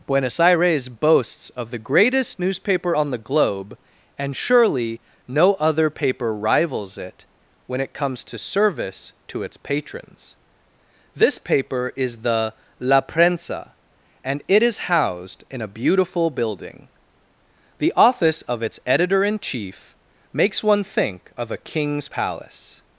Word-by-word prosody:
Buenos 135 -2 0
Aires 170 -6 +4
boasts 125 0 +1
of 120 -3 -8
the 120 - -6
greatest 210 - +3
newspaper 185 -1 0
on 150 -1 0
the 125 - -3
globe 105 -5 -1 0.4
and 140 -1 -4
surely 130 - +2 0.3
no 165 +10 +4
other 155 -1 +2
paper 125 -6 -2
rivals 105 - 0
it 90 - -12 0.4
when 130 +1 -3
it 135 - -5
comes 130 -6 -3
to - - -8
service 200 - +1
to - - -6
its - - -8
patrons. 145 +1 -7 0.8
This - - +4
paper 125 -2 -2
is 125 -4 -3
the 110 -1 -1 0.2
La 135 +2 +4
Prensa 170 +2 0 0.5
and 140 +2 -4
it 210 +4 +5
is 235 -3 +2
housed 95 - -1
in 130 -3 -9
a 110 - -6
beautiful 170 - +1
building. 115 -7 -6 0.9
The - - +1
office 170 -10 +5
of 120 -2 -5
its 110 - -2
editor 180 +9 +3
in 210 +1 0
chief 105 - -6 0.4
makes 205 - +3
one 210 -1 +3
think 90 - -3
of 120 -1 -6
a - - -4
king's 145 -2 -2
palace. - - -6
140 Hz, 140 wpm, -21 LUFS, 120-175 Hz, 0.9 s, it